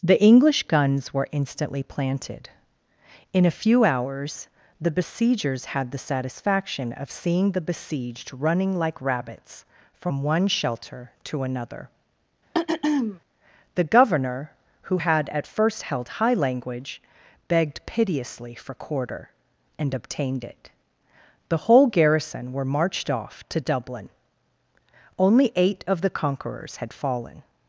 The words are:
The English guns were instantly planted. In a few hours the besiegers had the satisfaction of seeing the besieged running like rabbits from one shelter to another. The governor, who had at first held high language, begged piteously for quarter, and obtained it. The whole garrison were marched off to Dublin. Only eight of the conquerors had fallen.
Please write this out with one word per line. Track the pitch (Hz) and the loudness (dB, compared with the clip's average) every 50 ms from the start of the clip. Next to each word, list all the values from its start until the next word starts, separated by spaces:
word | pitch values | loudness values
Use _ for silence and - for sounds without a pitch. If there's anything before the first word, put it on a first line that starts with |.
| - | 4
The | 165 190 - | 4 4 8
English | 202 214 233 254 277 311 285 - - | 10 10 10 10 10 6 4 2 -2
guns | - 170 147 143 139 139 139 - - - | 2 2 4 4 4 2 0 -2 -2 -2
were | 135 139 - | -2 -2 -2
instantly | - 147 139 - - - 147 - 135 139 135 | -2 -4 -4 -4 -4 -6 -6 -4 -4 -6 -8
planted. | - - - 135 135 131 - - - 113 - - - _ _ _ _ _ _ _ _ _ _ _ - - - _ _ - | -6 -6 -4 -2 -2 -2 -4 -6 -10 -12 -14 -14 -20 _ _ _ _ _ _ _ _ _ _ _ -20 -20 -20 _ _ 2
In | 185 180 | 4 4
a | 180 - - | 4 2 0
few | - 220 233 247 233 | 2 4 4 6 6
hours | 170 135 127 123 135 135 139 139 147 - - - _ _ _ _ _ _ _ | 4 2 0 -2 -4 -6 -6 -8 -8 -8 -12 -16 _ _ _ _ _ _ _
the | 151 170 | -4 -2
besiegers | 147 175 175 - - - 233 240 247 214 - 139 131 127 - - - | 0 0 -4 -4 -2 0 2 2 2 2 0 -2 -2 -4 -6 -6 -4
had | 139 131 123 | -4 -4 -4
the | 135 131 | -6 -10
satisfaction | - - 139 131 123 127 - - _ 208 196 196 190 - - - 127 117 - | -6 -4 -4 -4 -4 -6 -10 -4 _ 0 0 0 -2 -4 -8 -6 -6 -6 -6
of | - 139 - | -8 -10 -12
seeing | - - - 170 170 180 190 202 | -12 -6 -2 0 0 2 2 2
the | 175 185 | 0 -2
besieged | 156 170 170 - - - 156 139 123 120 117 - - - 131 | -4 -4 -6 -8 -6 -6 -6 -4 -4 -6 -10 -12 -14 -16 -8
running | 127 139 156 170 180 190 190 190 | -2 -2 0 0 0 0 0 0
like | 175 165 160 160 - | -2 -2 -2 -4 -4
rabbits | 131 135 127 123 120 113 110 - _ - - - _ _ _ _ _ _ _ _ | -4 -2 -2 -2 -4 -10 -14 -16 _ -20 -20 -20 _ _ _ _ _ _ _ _
from | - 151 139 139 139 | -4 -4 -2 -2 0
one | 147 156 170 190 | 0 2 2 2
shelter | 202 - - - 131 117 - - - 123 127 123 123 _ _ _ | 0 0 -2 -2 -4 -4 -6 -10 -16 -14 -14 -14 -16 _ _ _
to | - - 143 131 | -8 -6 -4 -4
another. | 131 131 123 120 - - - - - _ _ _ _ _ _ _ _ _ _ _ _ _ 330 339 - 320 320 - 302 302 277 240 214 190 170 _ _ _ _ _ _ _ _ _ _ _ | -4 -4 -4 -6 -8 -10 -14 -14 -16 _ _ _ _ _ _ _ _ _ _ _ _ _ -10 -6 -6 -4 -2 0 0 0 0 -2 -4 -6 -12 _ _ _ _ _ _ _ _ _ _ _
The | 185 170 | -4 -2
governor, | 147 - 233 269 233 185 139 131 127 123 131 147 - _ _ _ _ _ _ _ | 4 6 6 6 6 4 0 0 -2 -4 -6 -10 -12 _ _ _ _ _ _ _
who | - 185 | -4 -2
had | 175 - 175 160 156 147 - - | -2 0 2 0 0 0 -2 -4
at | 147 - | -6 -6
first | - - - 214 220 - - | -4 0 2 2 2 0 -4
held | - - 151 127 123 - - - | -8 -6 -6 -6 -6 -8 -4 -2
high | 220 240 247 | 0 0 2
language, | 202 147 131 127 123 - 127 123 123 135 - - - _ _ _ _ - - _ _ _ _ | 2 0 0 -2 -4 -6 -8 -10 -10 -10 -12 -16 -16 _ _ _ _ -20 -20 _ _ _ _
begged | 170 165 165 151 - - _ | 2 2 2 0 -4 -12 _
piteously | - - 226 226 185 170 135 117 - - - 123 120 117 | -6 0 0 0 2 0 -2 -4 -6 -10 -12 -12 -12 -12
for | - - - 127 | -14 -12 -12 -12
quarter, | _ - - 151 135 127 - 110 - - _ _ _ _ _ _ _ _ _ _ | _ -8 -4 -4 -4 -2 -4 -6 -12 -12 _ _ _ _ _ _ _ _ _ _
and | - 156 139 131 | -4 -4 -2 -2
obtained | 123 - _ - - 143 131 131 127 120 | -4 -8 _ -6 -4 -4 -2 -2 -4 -6
it. | 107 - _ - - _ _ _ _ _ _ _ _ _ _ _ _ _ _ _ _ | -10 -14 _ -20 -20 _ _ _ _ _ _ _ _ _ _ _ _ _ _ _ _
The | 165 160 - | -4 -2 4
whole | - 233 262 285 | 8 8 8 8
garrison | 247 - 175 156 151 151 156 - - - 120 123 127 127 | 6 6 4 4 6 4 2 0 -6 -10 -10 -10 -8 -6
were | 139 135 131 139 147 | -4 -2 -2 0 0
marched | 165 190 - - - - | 0 0 -2 -6 -4 -4
off | 135 117 101 - - - - _ | -4 -4 -4 -10 -16 -20 -16 _
to | - 165 | -6 -4
Dublin. | 131 - 143 127 117 - 127 110 95 - _ _ _ _ _ _ _ _ _ _ _ _ _ _ _ _ _ - - - _ | -2 -2 -4 -4 -4 -8 -12 -12 -12 -16 _ _ _ _ _ _ _ _ _ _ _ _ _ _ _ _ _ -20 -20 -18 _
Only | - 185 190 220 254 285 240 - | 2 4 6 6 6 4 4 4
eight | 185 180 190 208 - - | 2 2 2 2 -2 -2
of | - 196 165 | -2 -2 0
the | 165 185 _ | 0 -2 _
conquerors | - - 143 139 - - 117 117 113 110 113 - | 0 -2 -2 -2 -4 -8 -10 -10 -10 -12 -14 -10
had | - 117 113 - | -10 -10 -10 -8
fallen. | - - 135 127 120 117 71 69 - _ _ _ _ _ | -6 -4 -2 -2 -4 -6 -10 -16 -20 _ _ _ _ _